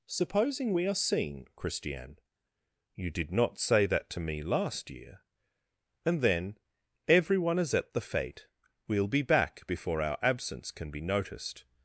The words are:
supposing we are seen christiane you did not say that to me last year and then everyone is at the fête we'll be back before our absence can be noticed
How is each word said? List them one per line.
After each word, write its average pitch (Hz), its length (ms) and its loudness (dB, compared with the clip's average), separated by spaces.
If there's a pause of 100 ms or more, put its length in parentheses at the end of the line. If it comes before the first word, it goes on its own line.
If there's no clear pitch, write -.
supposing 226 680 0
we 175 160 2
are 196 80 -2
seen 73 500 -2 (100)
christiane 69 640 -8 (760)
you 90 140 -4
did 80 220 -4
not 110 280 0
say 107 260 4
that - 260 0
to - 80 -6
me 78 220 -4
last 135 480 -4
year 62 340 -16 (800)
and 165 180 2
then 95 360 2 (500)
everyone 170 500 4
is 165 160 2
at - 200 0
the - 60 0
fête - 460 -4 (420)
we'll 101 200 2
be 139 140 2
back 127 460 0
before 82 360 -2
our 76 200 0
absence 120 500 -2
can 78 200 -8
be 73 100 -6
noticed - 640 -4 (180)